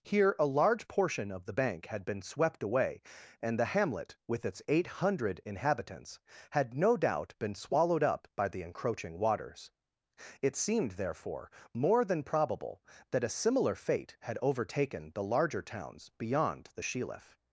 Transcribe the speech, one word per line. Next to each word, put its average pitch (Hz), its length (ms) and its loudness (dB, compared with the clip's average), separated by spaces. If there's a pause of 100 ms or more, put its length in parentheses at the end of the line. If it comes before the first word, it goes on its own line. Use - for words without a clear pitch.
Here 202 360 4
a 147 80 4
large 165 400 4
portion 139 440 0
of 92 140 -8
the 113 80 -8
bank 104 320 0
had 104 200 -6
been 101 180 -4
swept - 400 -2
away, 104 400 0 (360)
and 113 200 -2
the 117 180 0
hamlet, 135 400 -2 (100)
with 117 180 -2
its - 220 -4
eight 160 200 2
hundred 139 580 0
inhabitants, 101 760 -2 (340)
had 131 200 0
no 196 240 4
doubt 101 400 0
been 107 160 -2
swallowed 165 480 2
up 131 340 2
by 101 140 0
the 87 140 -6
encroaching 87 560 -4
waters. 98 500 -2 (720)
It 135 140 2
seemed, 202 380 0
therefore, 85 580 -6 (200)
more 185 320 2
than 180 200 -2
probable 120 580 -2 (300)
that 123 120 2
a 113 60 0
similar 208 460 2
fate - 460 -2
had 113 200 -6
overtaken 123 720 0
the 101 100 -4
larger 120 380 2
towns 76 560 -10
beyond 117 560 0
the - 100 -8
Shelif. - 540 -6 (180)